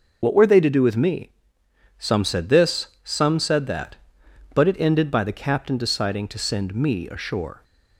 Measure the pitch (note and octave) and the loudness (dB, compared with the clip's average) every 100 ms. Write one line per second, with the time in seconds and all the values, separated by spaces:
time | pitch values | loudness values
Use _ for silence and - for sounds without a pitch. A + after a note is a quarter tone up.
0 | _ _ A#2 G3 G#3+ G3 D#3 C#3 B2 A2 | _ _ 0 4 6 6 4 2 2 2
1 | E3+ - - _ _ _ _ _ _ _ | -2 -2 -10 _ _ _ _ _ _ _
2 | - G#2+ G2 F#2 E2+ D3 E3+ - - _ | -2 0 0 -4 2 4 4 -2 -12 _
3 | - - D3+ D#3+ - D3+ B2+ E2 - - | -12 -2 0 0 0 -2 -2 -8 -10 -18
4 | _ _ - - - - D#3+ F#3 D#3+ D#3 | _ _ -20 -20 -4 2 2 2 2 2
5 | D#3 - G2+ - - C#3 - B2+ A#2+ - | 2 0 -2 -4 -4 -4 -2 -4 -4 -2
6 | G2+ G2+ G#2 G#2 - G#2 F#2+ G#2 D3+ G2 | -2 -4 -8 -8 -6 -4 -4 -2 -2 -2
7 | E2 - - G#2+ D#2+ - _ _ _ | -6 -10 -8 -6 -8 -12 _ _ _